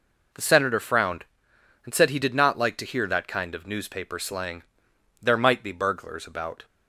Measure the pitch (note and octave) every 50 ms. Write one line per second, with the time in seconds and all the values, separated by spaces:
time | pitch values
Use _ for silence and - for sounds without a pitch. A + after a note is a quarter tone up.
0 | _ _ _ _ _ _ _ - - - E3 D3+ C3+ C3 A#2 G#2 - - A#2+ A#2
1 | G#2+ F#2 F2 E2+ - _ _ _ _ _ _ _ _ _ _ _ _ - - -
2 | E3+ C3+ C3+ C#3 C3+ C3 A#2 C#3 C#3+ C#3+ - G#2 A#2 A#2 - - A#2+ - - B2+
3 | A2 F#2 F#2 F2 - - - G2+ F2+ F2 F2 E2 E2 F#2+ G#2 G#2 F#2+ - - F#2+
4 | F2 _ F2+ F2 - - G2 F#2 F#2 F2+ E2+ E2+ - _ _ _ _ _ _ _
5 | _ _ _ _ - A#2+ A#2 A#2 A#2+ C3 B2 A#2+ - G#2 F2+ F2 G2 G2 F#2+ E2+
6 | - E2 D#2+ E2 - F2 D#2 D#2+ E2 E2 - - - _ _ _ _